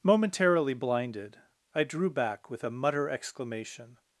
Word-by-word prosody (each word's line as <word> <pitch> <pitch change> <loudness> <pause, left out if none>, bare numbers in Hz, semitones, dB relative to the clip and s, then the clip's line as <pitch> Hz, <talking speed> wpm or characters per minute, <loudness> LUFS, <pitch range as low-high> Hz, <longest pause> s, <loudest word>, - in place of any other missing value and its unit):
Momentarily 185 -8 +5
blinded, 120 -4 -3 0.4
I 155 - +4
drew 165 +5 -1
back 105 - -2
with 120 - -10
a 120 - -3
mutter 145 +3 +1
exclamation. 120 -1 -8
130 Hz, 130 wpm, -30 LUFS, 120-165 Hz, 0.4 s, Momentarily